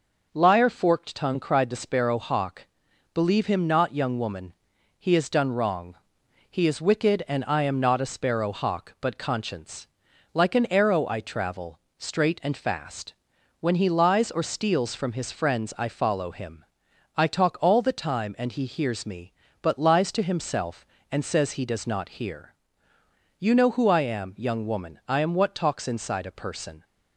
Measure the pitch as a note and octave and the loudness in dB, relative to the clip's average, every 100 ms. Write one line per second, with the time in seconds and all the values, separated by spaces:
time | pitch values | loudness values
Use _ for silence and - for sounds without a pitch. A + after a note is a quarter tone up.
0 | _ _ _ D#3 F3 G#3 A#3+ - F3 E3+ | _ _ _ 4 6 6 4 2 2 2
1 | - - C#3+ C3 - C#3 B2+ A#2+ - C3 | -2 -4 -2 -2 2 2 2 -4 -4 0
2 | A#2+ A#2+ - B2 F#2 - - _ _ _ | 2 0 -2 -2 -2 -10 -20 _ _ _
3 | _ - E3+ G#3 A3 G3 E3 D#3+ E3+ C#3+ | _ 0 4 2 2 0 4 4 2 2
4 | C3 B2 A2+ F#2+ F#2 _ _ _ _ _ | 0 0 -4 -4 -10 _ _ _ _ _
5 | - E3+ - D#3 C3+ A#2+ A2 F2+ F2 - | 2 2 2 0 0 0 -2 -2 -10 -18
6 | _ _ _ _ _ - D#3+ C#3+ E3+ G#3+ | _ _ _ _ _ 0 0 2 0 2
7 | G#3+ G3+ - C#3+ B2+ D3+ C#3+ C3+ B2+ B2+ | 2 0 -2 -4 0 0 0 2 2 2
8 | C3 - C3 A2+ G#2+ G#2 A2 F2 - _ | -2 -2 -2 0 -2 -2 -4 -4 -10 _
9 | B2+ - - A#2 - F2 D#2 - - _ | -6 -4 -4 -4 -4 -12 -14 -18 -18 _
10 | _ _ _ D#3+ F#3 B3 A#3+ F#3+ G#3+ F3 | _ _ _ 0 2 2 2 2 4 2
11 | C3+ A2+ - A#2 F#2 F#2 E2+ D#2+ _ _ | 0 -4 -6 -4 -4 -4 -12 -14 _ _
12 | - - D#3 E3+ C#3+ C#3 A#2+ E2 C#2+ - | -8 0 0 0 -6 -4 -2 -4 -8 -16
13 | - _ _ _ _ _ E3 F3 F#3+ E3 | -18 _ _ _ _ _ 0 2 2 4
14 | F3 G3+ A#3 E3 D#3+ - G#3+ D#3+ A#2+ - | 4 4 0 -2 -4 -4 0 0 0 -4
15 | B2+ A#2 A#2+ - D3+ A#2+ A2 - A#2 - | -4 -4 -8 -2 0 0 -4 -6 -6 0
16 | A#2 G2 F2+ - F2 D#2+ _ _ _ _ | 0 0 -4 -8 -12 -14 _ _ _ _
17 | _ - D#3+ - F3+ - F3 A3+ A#3+ B3+ | _ -2 0 2 0 2 2 4 2 -4
18 | D#3+ B2 G#2+ G2+ B2 C#3+ C3 - C#3 A2+ | -4 -2 -4 -4 -6 -4 -6 -2 -2 -2
19 | A2 F2+ F2 _ _ _ E3 C#3 D#3+ E3+ | -8 -10 -14 _ _ _ -2 2 4 4
20 | F#3+ - F3+ F3 - A2+ F2 - _ _ | 2 -2 -2 -2 -2 -4 -4 -10 _ _
21 | _ D3 - D#3+ C#3+ - B2 A2+ A#2+ G2+ | _ -4 0 0 0 -2 -4 -4 -2 -4
22 | F2+ - A2 D2+ - _ _ _ _ _ | -6 -8 -8 -8 -16 _ _ _ _ _
23 | _ _ _ _ G3 A#3+ B3 B3 A3 E3+ | _ _ _ _ 2 4 4 4 4 4
24 | C3 G#2+ F#2+ G2+ A#2+ A2+ G#2+ G#2+ E2+ D#2 | 2 -4 -6 -4 -4 -2 -2 -4 -6 -14
25 | - C#3 D#3 F3 G3 - D#3+ - - A#2 | -4 -2 0 0 0 0 -2 -2 -6 -6
26 | - G2 F2+ - G2+ - - D#2 _ _ | -4 -4 -6 -10 -10 -8 -12 -16 _ _
27 | _ | _